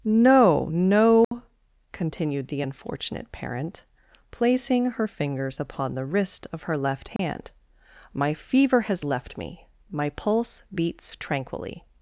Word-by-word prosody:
No, 240 +3 +7
no," 225 +7 +5 0.5
continued 155 -6 -4
the 145 -1 -4
unfortunate 135 -1 -7
parent, 150 +10 -8 0.5
placing 250 +1 +2
her 220 -1 -2
fingers 135 -5 -4
upon 135 -2 -5
the 130 0 -5
wrist 195 +5 -2
of 165 -2 -10
her 160 -3 -2
left 135 -1 -3
hand, - - -6 0.6
"my 145 +2 0
fever 260 - +3
has 195 -7 -3
left 135 -3 -4
me, 170 -1 -11 0.2
my 145 -1 -2
pulse 215 +9 -2
beats 170 -2 -3
tranquilly." 135 -3 -6
170 Hz, 125 wpm, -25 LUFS, 140-230 Hz, 0.6 s, No